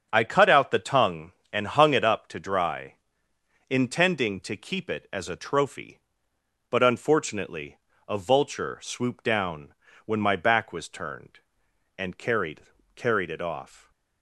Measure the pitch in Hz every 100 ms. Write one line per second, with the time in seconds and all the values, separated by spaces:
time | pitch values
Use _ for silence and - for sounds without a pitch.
0 | _ 110 117 175 202 147 131 113 - 135
1 | 104 82 78 _ _ 104 101 139 151 123
2 | 110 104 _ 95 95 95 85 69 67 _
3 | _ _ _ _ _ _ _ 131 123 -
4 | 185 156 113 95 - 110 - 190 - 76
5 | _ 98 87 82 - 139 143 - 55 _
6 | _ _ _ _ _ _ _ 120 123 117
7 | - 156 - 104 90 82 73 _ _ _
8 | - 104 90 135 143 - 76 62 - -
9 | 123 120 - 107 92 78 71 _ _ -
10 | - 110 104 98 113 113 - 85 - -
11 | 80 65 - _ _ _ _ _ _ -
12 | 95 - - 113 82 73 _ _ _ -
13 | 123 107 85 80 85 73 65 - _ _
14 | _ _